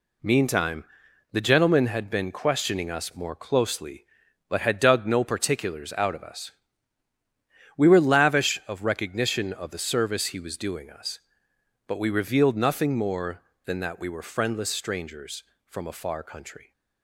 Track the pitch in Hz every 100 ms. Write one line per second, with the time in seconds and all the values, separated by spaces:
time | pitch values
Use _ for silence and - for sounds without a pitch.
0 | _ _ 101 127 131 104 82 80 - _
1 | _ _ _ 110 113 143 170 160 123 113
2 | 101 104 95 - 151 135 - 95 85 82
3 | - 90 85 80 - 135 113 - 76 67
4 | _ _ _ _ _ 95 117 98 131 127
5 | 107 117 120 107 - 139 98 78 73 -
6 | 101 80 - - - _ _ _ _ _
7 | _ _ _ _ _ _ - - 151 180
8 | 143 143 147 143 139 - - 98 107 104
9 | 98 98 123 - 98 90 85 87 - 127
10 | 110 104 - 95 85 - 101 85 69 73
11 | - - _ _ _ _ _ _ _ 101
12 | 110 104 101 135 143 110 123 - 147 127
13 | 101 92 87 87 _ _ - 92 90 87
14 | 90 82 - - 113 110 101 - - 95
15 | 80 76 69 - _ _ _ 101 85 -
16 | 92 78 - 80 71 - _ _ _ _